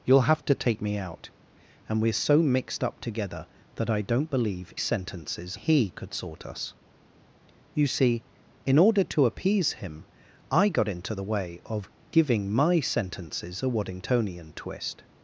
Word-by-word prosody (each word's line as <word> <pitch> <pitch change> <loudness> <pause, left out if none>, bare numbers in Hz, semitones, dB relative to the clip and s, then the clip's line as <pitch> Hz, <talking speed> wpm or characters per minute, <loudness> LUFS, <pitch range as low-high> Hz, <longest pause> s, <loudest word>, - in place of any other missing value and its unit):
You'll 135 +1 +7
have 155 +3 +3
to 140 - +4
take 115 -5 0
me 105 0 -1
out. 90 -4 -8 0.6
And 110 0 0
we're 115 0 +2
so 145 +8 +5
mixed 130 -5 0
up - - -2
together 110 -4 -5 0.3
that 115 0 -2
I 105 -2 +2
don't 120 +9 0
believe 105 - -2
sentences 90 -3 -3
he 145 - +2
could 95 +3 -11
sort 90 -5 -7
us. - - -7 1.0
You 150 -1 +3
see, 120 -4 +2 0.4
in 135 +2 +5
order 200 +2 +7
to 140 -5 +3
appease 190 - +2
him, 80 -5 -10 0.4
I 190 +9 +5
got 135 - +1
into 90 +3 -4
the 100 0 -5
way 95 -5 -3
of 105 -3 -5 0.2
giving 120 -12 +3
my 155 +9 +4
sentences 90 - -3
a - - +1
Waddingtonian 95 -6 -2
twist. - - -7
110 Hz, 160 wpm, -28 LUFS, 95-135 Hz, 1.0 s, You'll